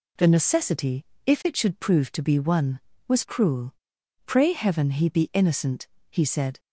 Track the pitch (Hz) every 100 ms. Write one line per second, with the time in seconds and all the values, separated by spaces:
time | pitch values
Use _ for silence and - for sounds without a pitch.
0 | _ - 175 165 - 330 - - 135 131
1 | - - - 277 349 - 208 - - 165
2 | 135 - 143 147 143 170 139 131 _ -
3 | - 254 - - 190 127 123 _ _ _
4 | _ _ - 254 311 349 214 160 143 139
5 | 165 170 160 196 185 143 135 127 - _
6 | _ - 151 - 135 131 _